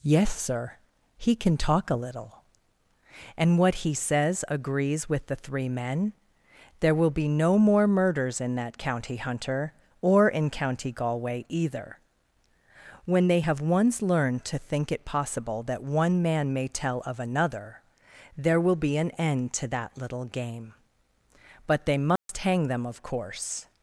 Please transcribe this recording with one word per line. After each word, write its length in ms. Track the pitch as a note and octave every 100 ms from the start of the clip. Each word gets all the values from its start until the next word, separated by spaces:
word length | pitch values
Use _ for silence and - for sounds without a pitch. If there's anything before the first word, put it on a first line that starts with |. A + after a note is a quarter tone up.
"Yes, 320 | D3 D#3 G#3
sir; 420 | - - A#2+ B2 - _ _ _
he 200 | _ -
can 220 | A#3 F#3+ D3+
talk 340 | - D#3+ -
a 100 | B2
little." 420 | B2 B2 A2+ - _ _ _ _ _ _ _ - - -
"And 220 | E3 F3
what 160 | F#3
he 180 | - D#3+
says 500 | C#3+ - D3 D3+ F#3 -
agrees 600 | D3+ C3+ C#3 C#3 D#3 -
with 200 | C#3+ -
the 80 |
three 340 | C3+ - C3+ C3
men? 440 | B2 B2 C#3+ G#3 - _ _ _ - - _
There 160 | D#3+
will 160 | D#3 E3
be 160 | D3 D3+
no 320 | D3+ E3 G3+
more 260 | G#3+ G#3
murders 560 | G#3 G3 F#3 D3 B2+ A#2+
in 140 | B2
that 240 | B2 A#2+ -
county, 380 | C#3+ A#2+ - B2
Hunter, 560 | C3 A#2+ - C3+ D3+ _ _ _
or 260 | F3+ G3 G#3
in 220 | D#3+ D3+
County 420 | - C#3 B2+ C3+
Galway 540 | A#2 A#2+ A#2 A#2+ B2 -
either. 500 | E3 D#3+ B2 - - _ _ _ _ _ _ _ - - -
When 220 | - F3+ F3+
they 140 | F3
have 200 | D#3+ C#3+
once 420 | D#3 F3+ A#3 A#3+
learned 440 | G3 F3 C3+ B2
to 140 | - C#3+
think 340 | - D3 D3
it 100 | D#3
possible 600 | - D3 C#3 - A#2 A2
that 200 | A#2+ B2
one 400 | C#3 D3+ E3+ F3+
man 300 | E3+ D#3 C#3
may 160 | C3+ C3
tell 320 | - C#3 B2+
of 180 | C3 B2
another, 600 | A#2+ C3 E3 A#2 G#2 - _ _ _ - - -
there 240 | D3+ E3
will 160 | F3 F3
be 200 | D3+ D3
an 140 | E3+
end 400 | - E3 C3+ B2
to 120 | - C3
that 300 | B2 A2+ -
little 280 | B2 B2
game. 500 | B2 B2+ A#2+ A#2 A2+ - _ _ _ _ _ _ - - -
But 200 | D3+ -
they 100 | C#3
must 480 | C#3+ F3+ - -
hang 240 | F#3+ F#3 C#3+
them 180 | B2 A#2+
of 160 | A2+
course." 640 | - B2 G2 - - - - _